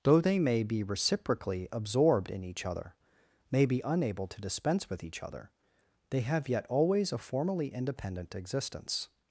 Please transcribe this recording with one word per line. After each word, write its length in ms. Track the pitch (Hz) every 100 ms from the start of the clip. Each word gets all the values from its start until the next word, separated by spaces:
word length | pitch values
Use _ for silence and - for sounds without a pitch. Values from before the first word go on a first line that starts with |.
Though 180 | 135 160
they 180 | 180 196
may 240 | 147 117
be 180 | 107 113
reciprocally 840 | 101 101 - 208 - 120 - 92 92
absorbed 600 | 117 104 120 156 117 87
in 120 | 101
each 220 | 90 90
other, 300 | 95 85 87 _ _ _ _ _ _
may 140 | 131
be 160 | 135 127
unable 440 | 135 170 127 95 95
to 140 | -
dispense 480 | 98 - 147 190 -
with 140 | 90
each 180 | 82 -
other, 300 | - 64 - _ _ _ _ _ _
they 120 | 135
have 280 | 120 160 135
yet 160 | 117 -
always 440 | 131 165 202 196
a 60 | 131
formally 560 | - 127 175 185 143
independent 600 | 127 127 127 98 90 85
existence. 760 | 101 92 131 - 78 - - - _ _